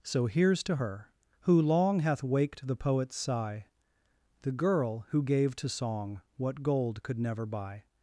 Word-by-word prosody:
So 130 -3 0
here's 180 - +4
to 180 -5 -1
her, 105 -6 -5 0.3
who 175 -3 +6
long 180 +5 +4
Hath 155 -3 +1
waked 135 +1 0
the 130 -2 -2
poet's 130 -1 -1
sigh, 110 -5 -3 0.8
The 135 - -2
girl, 130 - 0
who 150 -2 +2
gave 140 -1 +2
to 140 - -4
song 105 -6 -5 0.2
What 130 +2 -4
gold 125 -7 0
could 130 -4 -5
never 115 -1 -3
buy. 105 -2 -8
130 Hz, 165 wpm, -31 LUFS, 115-150 Hz, 0.8 s, who